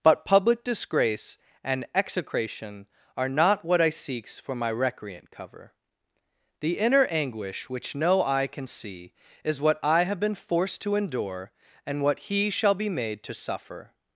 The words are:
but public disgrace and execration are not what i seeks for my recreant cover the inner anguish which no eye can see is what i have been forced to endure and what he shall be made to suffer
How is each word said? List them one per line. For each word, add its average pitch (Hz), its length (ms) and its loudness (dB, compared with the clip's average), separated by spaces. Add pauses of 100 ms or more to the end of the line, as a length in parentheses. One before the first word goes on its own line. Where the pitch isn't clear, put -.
but 156 220 6
public 196 380 4
disgrace 131 720 -2 (260)
and 131 300 -2
execration 113 920 -4 (280)
are 131 140 -2
not 170 340 2
what 170 180 4
i 165 80 4
seeks - 500 -6
for - 160 -6
my 117 160 -2
recreant 113 600 -4
cover 95 420 -16 (880)
the 170 180 -2
inner 254 260 4
anguish 113 640 -4
which - 260 -6
no 170 280 4
eye 135 240 2
can 135 200 -8
see 90 460 -6 (300)
is 143 180 -2
what 151 220 4
i 160 200 4
have 185 160 -2
been 214 160 0
forced 180 480 -2
to 202 120 0
endure 110 560 -4 (340)
and 143 160 -4
what 143 180 2
he 202 300 0
shall 202 260 2
be 208 140 -4
made 113 340 -2
to - 100 -8
suffer 92 600 -8 (220)